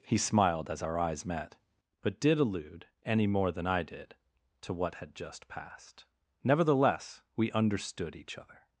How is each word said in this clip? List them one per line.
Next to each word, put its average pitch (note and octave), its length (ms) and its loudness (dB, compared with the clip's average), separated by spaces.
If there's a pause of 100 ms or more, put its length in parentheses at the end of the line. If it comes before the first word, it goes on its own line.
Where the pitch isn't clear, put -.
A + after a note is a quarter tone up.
He A2+ 140 0
smiled F2 520 2
as D#2+ 120 -6
our E2 180 -2
eyes E2 260 -2
met, D#2 320 -6 (440)
but G2+ 180 -2
did D3+ 200 4
allude, F2 480 -2 (160)
any A2 240 2
more G2 240 2
than E2+ 160 -4
I F#2 160 2
did, D2+ 320 -12 (460)
to - 120 -8
what E2+ 220 -2
had D2+ 200 -14
just - 320 -12
passed. - 580 -16 (380)
Nevertheless, C#3 800 2 (140)
we A2+ 160 0
understood G2+ 640 0
each - 220 -14
other. - 300 -20 (140)